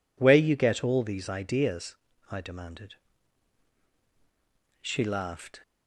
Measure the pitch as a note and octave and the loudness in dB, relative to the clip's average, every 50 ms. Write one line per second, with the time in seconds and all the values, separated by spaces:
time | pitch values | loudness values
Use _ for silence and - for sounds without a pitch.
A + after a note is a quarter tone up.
0 | _ _ _ _ B2 C3 C#3 D3+ D#3 D#3 D3 C3+ C3 A#2 G#2+ - - B2 B2+ C3 | _ _ _ _ 6 8 8 8 6 4 2 4 4 2 2 2 0 0 0 0
1 | A#2 G#2 G2+ F#2+ F2+ - F#2+ G2 G2 - A#2+ C3 C#3+ A#2 F2 F2 - - - _ | 0 -2 -6 -6 -6 -8 -8 -8 -6 -4 -2 0 0 -2 -2 -6 -12 -14 -18 _
2 | _ _ _ _ _ _ - G2 F#2 - F2+ F2+ F2 E2+ E2+ E2 G#2+ G2 - _ | _ _ _ _ _ _ -12 -10 -10 -10 -14 -12 -12 -14 -14 -16 -18 -20 -20 _
3 | _ _ _ _ _ _ _ _ _ _ _ _ _ _ _ _ _ _ _ _ | _ _ _ _ _ _ _ _ _ _ _ _ _ _ _ _ _ _ _ _
4 | _ _ _ _ _ _ _ _ _ _ _ _ _ _ _ _ - - - - | _ _ _ _ _ _ _ _ _ _ _ _ _ _ _ _ -10 -6 -4 -2
5 | A#2 G#2 G2+ G2 F#2 F2 E2+ - - - - - - _ _ _ _ | -2 -2 -2 -4 -4 -6 -10 -12 -16 -20 -20 -20 -20 _ _ _ _